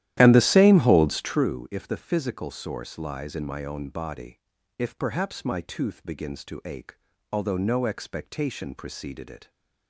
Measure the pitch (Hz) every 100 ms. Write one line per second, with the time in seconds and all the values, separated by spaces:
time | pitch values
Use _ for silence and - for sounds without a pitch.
0 | _ - 123 120 - 190 202 196 120 87
1 | 80 - - 151 117 64 62 98 - 107
2 | _ 170 127 - 76 - 87 64 60 -
3 | 78 67 73 78 73 71 71 73 69 85
4 | 80 69 62 _ _ _ _ - 120 _
5 | 123 120 196 - 123 92 - - 123 -
6 | - 76 78 71 - 80 87 67 - _
7 | _ _ _ 107 101 92 101 127 120 -
8 | - 78 - - 147 - 73 65 67 -
9 | 73 65 60 57 - _ _ _